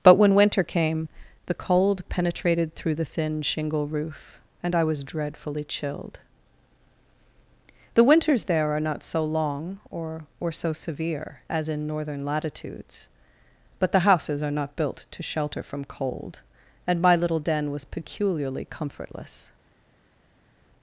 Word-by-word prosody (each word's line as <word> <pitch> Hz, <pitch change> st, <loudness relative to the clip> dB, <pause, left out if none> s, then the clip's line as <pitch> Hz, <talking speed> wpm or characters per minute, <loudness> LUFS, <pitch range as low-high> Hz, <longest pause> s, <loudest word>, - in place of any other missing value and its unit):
But 180 Hz, -1 st, +13 dB
when 200 Hz, -1 st, +7 dB
winter 205 Hz, -1 st, +6 dB
came, 160 Hz, -2 st, 0 dB, 0.4 s
the 175 Hz, -, -1 dB
cold 185 Hz, +1 st, +2 dB
penetrated 170 Hz, -2 st, +1 dB
through 160 Hz, -2 st, -2 dB
the 165 Hz, +1 st, -1 dB
thin 155 Hz, 0 st, -2 dB
shingle 155 Hz, 0 st, 0 dB
roof, 150 Hz, 0 st, -6 dB, 0.2 s
and 175 Hz, 0 st, 0 dB
I 165 Hz, -, +5 dB
was 155 Hz, -3 st, 0 dB
dreadfully 150 Hz, 0 st, -5 dB
chilled. 145 Hz, -1 st, -6 dB, 1.7 s
The 235 Hz, -, +8 dB
winters 300 Hz, -2 st, +6 dB
there 155 Hz, -4 st, +2 dB
are 150 Hz, -, +1 dB
not 155 Hz, -1 st, -2 dB
so 160 Hz, -, +1 dB
long, 155 Hz, +4 st, -2 dB
or 160 Hz, -1 st, -7 dB
or 170 Hz, -, -2 dB
so 160 Hz, 0 st, 0 dB
severe, 155 Hz, -3 st, -4 dB
as 160 Hz, -1 st, -1 dB
in 150 Hz, -1 st, -2 dB
northern 150 Hz, -2 st, -4 dB
latitudes; 150 Hz, +1 st, -4 dB, 0.7 s
but 185 Hz, -, +2 dB
the 190 Hz, -, +6 dB
houses 170 Hz, -6 st, +4 dB
are 150 Hz, -1 st, -1 dB
not 145 Hz, -1 st, -3 dB
built 155 Hz, -4 st, -2 dB
to 170 Hz, -, -8 dB
shelter 150 Hz, -2 st, -2 dB
from 140 Hz, -1 st, -7 dB
cold, 135 Hz, -2 st, -6 dB, 0.5 s
and 180 Hz, -1 st, +2 dB
my 180 Hz, -1 st, +8 dB
little 170 Hz, -1 st, +1 dB
den 150 Hz, -1 st, 0 dB
was 145 Hz, -1 st, -2 dB
peculiarly 160 Hz, -4 st, -3 dB
comfortless. 150 Hz, -3 st, -7 dB
155 Hz, 140 wpm, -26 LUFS, 150-175 Hz, 1.7 s, But